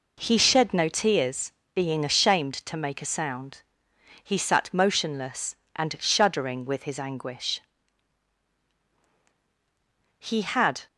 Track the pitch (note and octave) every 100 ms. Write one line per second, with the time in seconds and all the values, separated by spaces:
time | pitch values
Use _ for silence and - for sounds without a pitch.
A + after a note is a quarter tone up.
0 | _ - - A3+ - C4 B3 F#3 D#3+ -
1 | A3 G3 B2+ - - _ _ - F3 D#3
2 | D3 - - F#3+ C#3 C3 - D#3+ C#3+ C#3
3 | D3 - D3+ B2+ C3+ - _ _ _ _
4 | _ - - G3 - E3+ - F#3 G3 -
5 | D#3+ C#3 C3 - - - _ - D#3+ -
6 | - - G#3 D#3 C3 B2+ B2+ C#3 D3+ C#3
7 | C3+ C3 C3 B2+ - - _ _ _ _
8 | _ _ _ _ _ _ _ _ _ _
9 | _ _ _ _ _ _ _ _ _ _
10 | _ _ - A3+ F#3 - F3+ C3 -